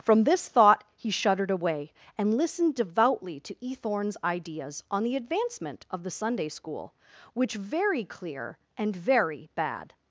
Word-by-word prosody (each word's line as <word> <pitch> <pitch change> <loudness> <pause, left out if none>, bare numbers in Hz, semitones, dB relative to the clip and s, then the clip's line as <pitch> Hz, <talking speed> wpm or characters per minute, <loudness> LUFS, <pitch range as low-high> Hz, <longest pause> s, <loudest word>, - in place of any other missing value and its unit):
From 220 -1 +6
this 350 +9 +3
thought 215 -4 +8
he 225 - -5
shuddered 195 0 +2
away, 165 -5 -1 0.3
and 210 +1 +2
listened 330 +2 +1
devoutly 225 - +2
to - - -11
Eathorne's 210 -5 -4
ideas 160 -5 -4
on 200 +1 0
the 240 +3 0
advancement 405 - -4
of 185 -2 -6
the 185 - -6
Sunday 220 -4 -2
School, 155 0 -10 0.4
which 250 -1 0
very 265 - -1
clear 165 -6 -10 0.2
and 210 -1 -2
very 170 - +1
bad. - - -4
210 Hz, 150 wpm, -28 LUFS, 175-245 Hz, 0.4 s, thought